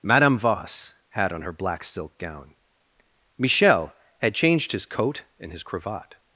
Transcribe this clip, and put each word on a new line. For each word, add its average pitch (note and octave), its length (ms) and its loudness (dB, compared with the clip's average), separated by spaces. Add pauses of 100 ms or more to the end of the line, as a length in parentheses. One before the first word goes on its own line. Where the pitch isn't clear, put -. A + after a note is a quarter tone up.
Madame C3 360 4
Voss - 560 -2 (140)
had G2 220 -2
on E2 120 -8
her E2 100 -8
black F2 300 -6
silk - 340 -10
gown. D2+ 380 -14 (840)
Michel B2 560 4 (260)
had A2 140 0
changed E3 380 2
his - 160 -4
coat C3 380 -6 (140)
and D#2 120 -12
his F2+ 120 -14
cravat. G2 520 -10 (200)